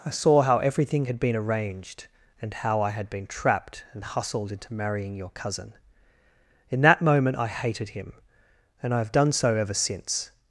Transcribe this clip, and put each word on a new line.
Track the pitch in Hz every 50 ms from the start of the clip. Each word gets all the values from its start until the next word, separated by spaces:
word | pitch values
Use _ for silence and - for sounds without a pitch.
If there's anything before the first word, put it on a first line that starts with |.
| -
I | 156
saw | - - - 165 147 147
how | 135 135 123 113
everything | - 139 - - 147 - - 147 139
had | 123 123 117
been | - 123 117
arranged, | 110 107 110 110 110 107 101 95 95 92 - - - - - _ _ _ _ _ _
and | - 107 101
how | - - 113 110 107
I | 104 101
had | 104 107 104 104
been | - 98 98
trapped | - - - - 135 107 92 - - - - - - -
and | 107 98
hustled | - - 131 113 - - 117 104 101
into | 104 101 - - 113
marrying | 107 104 104 104 104 98 98 101
your | 98 92 90
cousin. | _ - - 107 92 - - 110 - _ _ _ _ _ _ _ _ _ _ _ _ _ _ _ _ _ _ _
In | 131 131
that | 139 156 170 -
moment | 170 156 147 143 131 131 127
I | - 120
hated | 110 - - - 120 110 - 113 -
him, | - 101 98 98 - - _ _ _ _ _ _ _ _ _ _ _ _
and | - 123 123
I |
have | 120 113 107
done | - 143 143 147
so | 143 - - 120 113
ever | 110 107 95 101
since.... | - - - 98 92 - - - - - - _ _ _ _